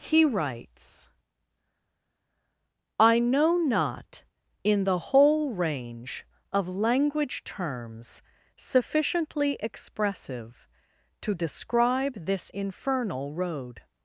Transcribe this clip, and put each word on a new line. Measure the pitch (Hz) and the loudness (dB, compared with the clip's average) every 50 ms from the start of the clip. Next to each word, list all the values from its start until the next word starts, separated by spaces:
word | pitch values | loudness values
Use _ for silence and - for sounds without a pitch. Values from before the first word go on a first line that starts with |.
He | - - 311 320 320 | -2 4 4 4 6
writes: | 294 240 190 156 135 120 117 - _ _ - - - - - - _ _ _ _ _ _ _ _ _ _ _ _ _ _ _ _ _ _ _ _ _ _ _ _ _ _ _ _ _ _ _ _ _ _ _ _ _ _ - | 4 2 0 -2 -2 -4 -8 -12 _ _ -20 -18 -18 -18 -18 -20 _ _ _ _ _ _ _ _ _ _ _ _ _ _ _ _ _ _ _ _ _ _ _ _ _ _ _ _ _ _ _ _ _ _ _ _ _ _ 4
I | 220 226 226 240 | 6 6 6 4
know | 240 240 254 285 302 330 349 | 2 2 4 4 4 4 4
not | 359 339 277 233 185 151 127 120 - - _ - - _ _ _ _ _ _ _ _ _ | 2 2 2 2 2 2 0 -2 -6 -12 _ -20 -20 _ _ _ _ _ _ _ _ _
in | 208 208 202 | 2 2 2
the | 190 190 185 170 | 2 2 0 0
whole | - - - 269 285 294 302 311 302 285 220 | -2 4 6 8 8 8 6 2 0 -2 -2
range | 175 175 160 151 131 123 120 117 117 120 - - - - _ _ _ _ _ | 0 0 0 0 -2 -6 -8 -10 -10 -10 -10 -10 -12 -14 _ _ _ _ _
of | - 202 180 180 | -2 -2 -2 0
language | 180 190 214 226 247 269 285 294 285 302 294 254 - - _ | -2 0 0 2 2 4 2 2 2 0 -2 -2 -4 -8 _
terms | - - - 180 151 131 123 117 113 113 113 117 - - - _ _ _ _ _ _ _ | -8 -6 -4 -4 -4 -2 -4 -6 -8 -10 -10 -10 -10 -10 -10 _ _ _ _ _ _ _
sufficiently | - - - - 254 - - - 311 302 - - 349 320 _ - 302 285 285 285 - | -14 -12 2 2 2 2 2 -2 0 0 0 -2 -2 -4 _ -2 -2 -2 -2 -2 -4
expressive | - 226 - - - - _ - 208 202 196 - - - 127 120 113 113 123 - - _ _ _ _ _ _ _ _ _ _ _ | -6 -8 -8 -8 -12 -10 _ -2 -2 -2 -2 -6 -8 -8 -8 -8 -8 -12 -16 -20 -20 _ _ _ _ _ _ _ _ _ _ _
to | - - 202 | -4 -4 -2
describe | 156 175 156 - - - - - 233 240 247 254 262 269 285 262 | 0 -2 -4 -4 -8 -6 -2 2 2 2 2 2 0 -2 -4 -4
this | 190 160 170 196 185 - - - | -6 -4 -2 -2 -2 -4 -8 -6
infernal | 202 196 196 180 - - 269 269 254 240 202 143 131 139 143 151 | -6 -6 -6 -6 -6 -4 -2 -2 0 -2 -2 -4 -4 -4 -4 -4
road. | 165 185 180 165 143 127 123 120 - _ _ _ _ | -4 -4 -2 -4 -6 -6 -8 -12 -16 _ _ _ _